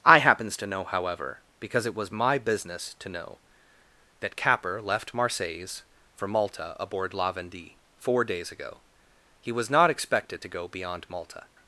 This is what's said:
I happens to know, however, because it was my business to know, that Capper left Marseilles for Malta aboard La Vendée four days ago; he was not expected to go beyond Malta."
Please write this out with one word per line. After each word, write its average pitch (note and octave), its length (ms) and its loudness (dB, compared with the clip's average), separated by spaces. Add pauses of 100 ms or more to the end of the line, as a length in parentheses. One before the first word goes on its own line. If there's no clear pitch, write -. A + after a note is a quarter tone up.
I D#3+ 140 12
happens A#2 400 4
to G2+ 100 -6
know, G2 160 -4
however, F2 600 -4 (160)
because A2+ 260 -2
it A2+ 80 -2
was G2 180 -6
my B2 280 2
business G2+ 560 -4
to - 120 -16
know, F2 300 -10 (840)
that - 160 -6
Capper A2 460 0
left G2+ 320 -4
Marseilles F#2+ 720 -4 (320)
for G2 120 -6
Malta G2 520 -2
aboard F#2+ 340 -4
La F#2 180 0
Vendée F2+ 440 -12 (240)
four B2 240 2
days F2+ 280 -4
ago; C#2+ 280 -12 (600)
he - 120 -6
was A2+ 180 -2
not D#3 220 6
expected - 500 -2
to - 80 -12
go F2 220 -8
beyond F2+ 400 -8
Malta." - 400 -12 (180)